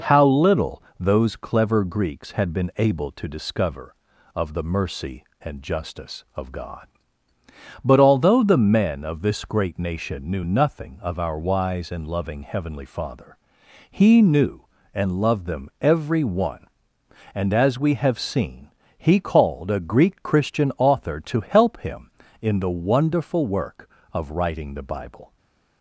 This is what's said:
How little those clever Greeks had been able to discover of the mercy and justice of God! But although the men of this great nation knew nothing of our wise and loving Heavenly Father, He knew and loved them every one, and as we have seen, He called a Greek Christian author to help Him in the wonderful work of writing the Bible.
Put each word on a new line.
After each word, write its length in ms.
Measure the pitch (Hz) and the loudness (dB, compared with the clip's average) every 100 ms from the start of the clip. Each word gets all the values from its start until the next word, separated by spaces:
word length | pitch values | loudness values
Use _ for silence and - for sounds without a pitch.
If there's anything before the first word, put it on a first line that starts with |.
How 240 | - 143 | 4 6
little 560 | 143 135 180 175 76 - _ _ | 6 4 4 2 -2 -8 _ _
those 360 | 92 107 113 | 2 2 2
clever 480 | - - 113 110 110 | -2 -2 0 2 0
Greeks 480 | 92 104 90 69 - | 0 -2 -4 -4 -8
had 220 | - 95 | -4 -2
been 180 | 80 90 - | -2 -4 0
able 340 | 107 82 71 | 0 0 -6
to 160 | - 80 | -8 -10
discover 680 | 76 - - 90 67 64 _ _ _ _ | -10 -10 -2 -4 -4 -18 _ _ _ _
of 200 | 85 82 | -6 -4
the 100 | 80 | -4
mercy 640 | 80 95 92 - 69 64 _ _ | -2 -2 -2 -6 -10 -12 _ _
and 200 | - 73 | -12 -12
justice 640 | 67 82 - - 67 - _ | -6 -6 -6 -16 -16 -18 _
of 180 | - 67 | -12 -12
God! 340 | 65 55 - - _ _ _ _ _ _ - - - | -12 -12 -14 -20 _ _ _ _ _ _ -20 -20 -6
But 160 | 123 135 | 2 6
although 420 | 139 135 165 247 | 6 6 4 4
the 160 | 208 160 | 4 4
men 460 | 104 110 92 71 | 4 4 2 -4
of 180 | 76 80 | -8 -4
this 220 | 101 104 | -4 -4
great 340 | - 107 95 - | -4 -2 -2 -4
nation 540 | 87 82 - 71 73 | -6 -6 -8 -8 -6
knew 140 | 98 | -4
nothing 560 | 87 104 143 - - 67 | -2 0 0 -2 -16 -8
of 160 | 87 82 | -8 -4
our 220 | 82 78 | -4 -4
wise 520 | 82 95 92 90 85 | -2 0 0 -4 -6
and 160 | 87 78 | -8 -6
loving 360 | 85 80 73 | -6 -6 -12
Heavenly 420 | 71 104 82 73 67 | -8 -8 -8 -10 -12
Father, 520 | - 76 64 - - _ _ _ - _ | -10 -10 -12 -20 -20 _ _ _ -20 _
He 320 | - 208 233 | 2 6 8
knew 440 | 202 147 123 - _ _ _ | 6 4 2 -2 _ _ _
and 260 | 98 98 90 | -4 -2 0
loved 280 | 110 113 85 | 0 0 -4
them 200 | 76 69 _ | -8 -8 _
every 420 | 139 165 151 160 | 0 0 0 -2
one, 440 | 131 90 85 - _ _ _ _ _ - - | 0 -2 -4 -6 _ _ _ _ _ -20 -12
and 180 | 101 101 | -4 0
as 280 | 107 135 123 | 2 2 2
we 160 | 147 135 | -2 2
have 240 | 135 120 | 0 -2
seen, 500 | - 139 80 64 67 _ _ _ | -4 -4 -4 -8 -20 _ _ _
He 200 | - 196 | 2 2
called 520 | - 160 98 67 90 | 4 2 2 -2 -4
a 80 | 101 | -4
Greek 420 | 82 110 185 - | 0 2 2 0
Christian 500 | - 151 139 - 143 - | 0 0 0 -2 -2 2
author 420 | 131 135 - 76 | 2 2 -2 -8
to 200 | - 120 | -4 -6
help 380 | - 208 233 - | 2 4 4 -2
Him 320 | - - - _ - _ | -10 -10 -18 _ -20 _
in 200 | 110 101 | -2 0
the 100 | 92 | 0
wonderful 800 | 87 87 127 160 170 - 170 127 | -2 0 2 2 -2 -2 -4 -2
work 420 | 95 65 - - _ _ | -2 -4 -12 -20 _ _
of 180 | 90 73 | -8 -6
writing 440 | 78 87 80 73 71 | -4 -4 -4 -8 -10
the 80 | |
Bible. 480 | 65 69 60 - - _ _ _ _ _ | -8 -10 -10 -18 -20 _ _ _ _ _